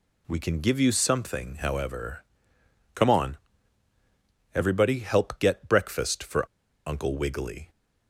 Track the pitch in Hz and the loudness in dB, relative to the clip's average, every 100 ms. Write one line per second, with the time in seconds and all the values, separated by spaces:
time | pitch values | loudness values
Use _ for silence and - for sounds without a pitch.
0 | _ _ - 85 90 80 87 131 131 - | _ _ -6 -4 -2 -2 0 2 2 2
1 | - 131 - 67 62 69 76 69 65 62 | 0 -2 -2 -8 -8 -6 -4 -2 -4 -6
2 | 60 65 _ _ _ _ _ _ _ - | -10 -12 _ _ _ _ _ _ _ 2
3 | 113 104 67 69 _ _ _ _ _ _ | 4 6 2 -6 _ _ _ _ _ _
4 | _ _ _ _ _ 85 90 95 107 127 | _ _ _ _ _ -2 0 2 2 2
5 | 117 101 - - 98 - - 104 - - | 2 0 0 0 0 0 4 2 4 -6
6 | - - - 73 - _ _ _ - 73 | -4 -6 -4 -4 -4 _ _ _ -8 -4
7 | 67 69 71 69 64 53 78 _ _ _ | -4 -2 -4 -4 -8 -10 -16 _ _ _